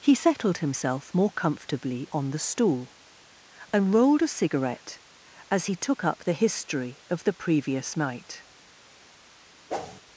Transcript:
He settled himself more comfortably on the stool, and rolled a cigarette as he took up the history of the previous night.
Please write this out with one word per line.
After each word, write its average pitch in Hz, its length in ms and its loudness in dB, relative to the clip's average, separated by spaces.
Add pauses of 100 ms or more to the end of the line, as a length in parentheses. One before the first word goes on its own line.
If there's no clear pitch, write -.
He 285 140 6
settled 233 420 2
himself 135 560 -2
more 190 180 4
comfortably 135 800 -4
on 139 200 -2
the 147 80 -4
stool, 143 580 0 (760)
and 196 200 2
rolled 269 300 6
a 311 60 2
cigarette 135 720 -4 (520)
as 190 160 0
he 202 100 -2
took - 300 -2
up 160 160 0
the 170 180 -2
history 131 720 -4
of 170 140 -4
the 208 100 0
previous 139 640 -2
night. 131 480 -6 (1700)